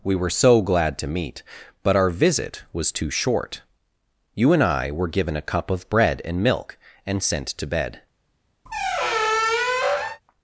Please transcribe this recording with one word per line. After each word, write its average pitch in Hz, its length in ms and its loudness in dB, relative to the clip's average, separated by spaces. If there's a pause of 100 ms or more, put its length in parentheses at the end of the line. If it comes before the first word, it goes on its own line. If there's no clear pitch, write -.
We 98 120 2
were 87 140 0
so 120 320 6
glad 87 380 2
to - 80 -6
meet, 78 360 -6 (400)
but 98 120 4
our 95 140 4
visit 101 540 0 (100)
was 82 180 -4
too 76 200 -4
short. - 500 -2 (720)
You 120 180 4
and 165 120 4
I 71 260 0
were 82 180 -2
given 82 280 -2
a 73 120 -6
cup - 220 -2
of 95 200 -4
bread 107 360 2
and 87 180 -2
milk - 340 -2 (280)
and 98 160 -2
sent 73 260 -4
to - 200 -8
bed. 69 340 -4 (2500)